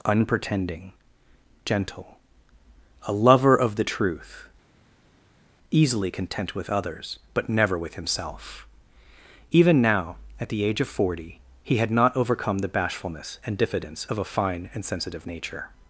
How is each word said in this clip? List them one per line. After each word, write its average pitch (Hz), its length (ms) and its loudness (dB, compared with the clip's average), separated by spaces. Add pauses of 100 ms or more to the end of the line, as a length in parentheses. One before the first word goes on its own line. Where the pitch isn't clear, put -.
Unpretending, 98 880 0 (680)
gentle, - 540 -4 (880)
a 107 60 0
lover 131 420 8
of 117 200 0
the 107 80 0
truth, - 640 -4 (1200)
easily 120 400 4
content 92 460 -6
with 95 140 -6
others, 92 500 -4 (140)
but - 140 -2
never 107 320 2
with 82 160 -6
himself, - 720 -8 (840)
even 170 320 8
now, 98 360 2 (240)
at 117 80 -8
the 104 160 -2
age 107 160 0
of 131 80 0
forty, 85 520 -2 (220)
he 123 140 0
had 110 120 2
not 120 280 4
overcome 113 420 0
the 98 80 -2
bashfulness 87 760 -4
and 104 120 -4
diffidence 92 520 -2
of 113 80 -2
a 98 80 -4
fine 90 480 -4
and 110 100 -8
sensitive 85 440 -6
nature. 82 440 -10 (200)